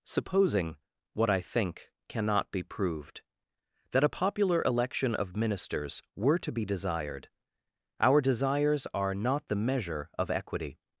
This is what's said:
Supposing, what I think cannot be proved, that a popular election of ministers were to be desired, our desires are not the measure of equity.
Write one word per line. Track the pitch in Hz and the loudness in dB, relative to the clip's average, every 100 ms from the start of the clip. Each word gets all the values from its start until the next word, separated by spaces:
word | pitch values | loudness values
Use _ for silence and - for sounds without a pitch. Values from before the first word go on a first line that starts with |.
Supposing, | - - - 190 190 104 85 78 _ _ _ | 0 -2 0 2 4 2 0 -6 _ _ _
what | 104 110 | -2 2
I | 95 | 2
think | - 120 95 - - _ _ | 0 -2 -2 -4 -20 _ _
cannot | 120 107 104 - | -4 0 0 0
be | 95 | -6
proved, | 87 - 95 78 71 - _ _ _ _ _ _ _ | -6 -2 -2 -2 -8 -16 _ _ _ _ _ _ _
that | 135 | 0
a | 147 | 0
popular | - 190 202 190 170 | 0 -2 2 2 2
election | - 120 123 - 131 | 2 2 0 0 -2
of | 113 95 | 0 -2
ministers | 95 113 98 - 78 73 - _ | 0 0 -2 -2 -4 -4 -6 _
were | - 117 170 | -2 0 0
to | - | -2
be | 113 | -4
desired, | 98 98 98 82 76 69 - _ _ _ _ _ _ _ | -2 -2 0 -2 -4 -8 -12 _ _ _ _ _ _ _
our | 117 147 | 4 6
desires | 131 117 135 143 147 147 - | 4 2 0 2 2 2 0
are | 98 98 | 0 0
not | 98 117 143 _ | 0 0 -2 _
the | |
measure | 101 117 135 87 78 71 - | 0 0 0 -2 -4 -4 -4
of | 92 | -2
equity. | 87 - - 73 67 _ _ | -2 -2 -6 -6 -10 _ _